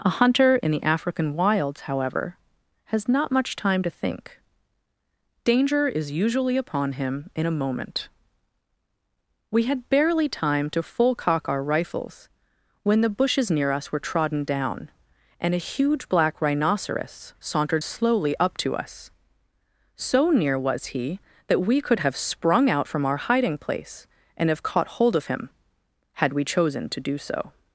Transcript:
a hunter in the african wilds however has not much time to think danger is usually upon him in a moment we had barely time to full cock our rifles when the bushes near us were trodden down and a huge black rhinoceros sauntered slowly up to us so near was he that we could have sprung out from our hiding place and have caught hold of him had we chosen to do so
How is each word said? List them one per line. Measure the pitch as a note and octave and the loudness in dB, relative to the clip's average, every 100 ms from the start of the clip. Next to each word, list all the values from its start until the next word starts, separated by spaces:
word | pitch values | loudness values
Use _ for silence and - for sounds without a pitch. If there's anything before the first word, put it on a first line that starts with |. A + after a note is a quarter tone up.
a | F#3+ | 0
hunter | - B3 B3 C4 C4 | 4 4 6 4 4
in | D#3 | 2
the | D#3 | 0
african | D#3 D#3+ - - D#3 | 2 0 -2 -2 -2
wilds | D3+ F#3+ G#3+ C#3+ C#3+ | 0 2 2 0 -4
however | - C3+ C3 - - - _ _ _ _ | -4 -2 0 -2 -6 -10 _ _ _ _
has | _ A3 A3 | _ -4 0
not | C4+ D4+ | 0 0
much | C4 B3+ | -2 -2
time | - G3+ F#3+ | -2 0 0
to | F3+ | -2
think | - F#3 - - - _ _ _ _ _ _ _ _ _ _ | -4 -6 -6 -12 -20 _ _ _ _ _ _ _ _ _ _
danger | - B3 C#4 C#4+ D4 | 0 2 2 2 0
is | D#3 C#3+ | -2 -4
usually | D3 A3 B3 B3+ B3+ | -2 0 0 0 -2
upon | - C#3+ C#3 | -2 -2 -2
him | C3 C3+ C3+ D3+ | -2 -4 -4 -8
in | - | -4
a | E3 D#3+ | -2 -2
moment | C3+ B2 A2 - - _ _ _ _ _ _ _ _ _ _ _ _ _ _ | -2 -4 -6 -10 -12 _ _ _ _ _ _ _ _ _ _ _ _ _ _
we | A3+ | 0
had | A#3 C4+ - | 2 -2 2
barely | C#4 D#4+ E4 D4+ | 2 4 2 0
time | - D3+ C#3+ D3 | -2 0 0 0
to | E3 | -4
full | - - A#3+ | -4 0 0
cock | B3+ - E3 - | 2 0 0 0
our | C#3 | -2
rifles | C#3+ D3+ E3+ - - - - _ _ _ _ _ | 0 0 0 -6 -8 -14 -20 _ _ _ _ _
when | G3+ A3 | 2 2
the | A3+ | 2
bushes | G3+ C4+ - A#3 | 2 0 2 0
near | D3+ C#3 | 0 2
us | C#3 - | 0 -2
were | D3 | -6
trodden | - E3+ D#3 D3 | -2 0 0 0
down | C#3+ C#3 C3 - D#3 _ _ _ _ _ | -2 -2 -2 -4 -12 _ _ _ _ _
and | F3 | -2
a | F3 | -2
huge | - - C#4+ D4 - | -4 0 0 0 2
black | F3 D#3 - | 2 2 2
rhinoceros | D3 D3 D3+ G3+ - - - - - _ | 0 2 2 0 -2 -6 -6 -14 -20 _
sauntered | - D#3 D3 D#3 | -4 -2 0 -2
slowly | - - A#3 A3+ D3 D3 | -4 -2 0 2 0 0
up | F3+ - | -2 0
to | C3 - | -4 -4
us | - - - _ _ _ _ _ _ _ _ - | -8 -16 -20 _ _ _ _ _ _ _ _ -14
so | - B3+ E4 | 0 2 4
near | C#4 D3 C3+ | 4 2 0
was | C3 B2+ - | 0 -4 -6
he | B2+ B2 F#3 _ _ - | -6 -4 -6 _ _ 0
that | F#3 F#3 | 0 2
we | C#4 | 0
could | - A3 | 2 0
have | C#3+ - | 0 -2
sprung | - - E3 F#3+ C#4 | -10 -2 2 4 4
out | D3 - | 2 0
from | D3 | -2
our | C#3 C#3+ | 0 -2
hiding | - B3+ A#3+ D3+ | 0 0 0 -4
place | - - - - - _ _ - | -4 -6 -8 -20 -20 _ _ -2
and | E3 | 0
have | D#3 | 0
caught | - F3+ D#3 - | 0 -2 -2 0
hold | A#3 F3 | 2 2
of | - | -2
him | C3 C#3 _ _ _ _ _ _ | -6 -8 _ _ _ _ _ _
had | - C#3+ | -2 0
we | C#3+ | 0
chosen | C#3+ - E3 C3+ A#2 | 0 0 0 -2 -6
to | - | -6
do | C3 C#3+ | -4 -6
so | - - - _ _ | -4 -6 -6 _ _